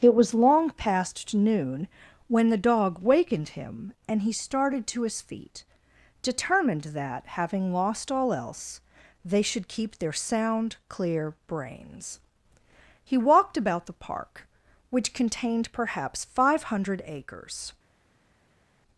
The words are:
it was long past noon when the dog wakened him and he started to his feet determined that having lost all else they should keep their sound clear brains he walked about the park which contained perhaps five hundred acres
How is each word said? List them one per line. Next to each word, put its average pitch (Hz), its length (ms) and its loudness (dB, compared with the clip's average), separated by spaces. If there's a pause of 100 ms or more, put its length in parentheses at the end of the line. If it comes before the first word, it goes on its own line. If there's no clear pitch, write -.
it 240 140 10
was 233 180 4
long 277 380 6
past - 640 -4
noon 196 520 0 (400)
when 226 220 4
the 226 80 2
dog 202 440 2
wakened 226 480 2
him 139 440 -12 (140)
and 220 160 -2
he 220 80 0
started 269 560 -2
to 240 160 -4
his 220 180 -4
feet - 420 -16 (600)
determined 247 600 0
that 139 420 -6
having 185 440 -2
lost 190 400 -2
all 262 220 0
else - 480 -10 (420)
they 202 200 0
should 208 240 -4
keep - 320 -8
their 156 140 -4
sound 226 640 -2 (120)
clear 160 460 -4 (100)
brains - 760 -12 (840)
he 262 140 -2
walked 302 400 6
about 185 280 -2
the 180 80 -16
park - 540 -12 (420)
which 247 240 0
contained 233 580 -2
perhaps - 540 -6
five 285 380 2
hundred 196 420 -4
acres - 680 -14 (1200)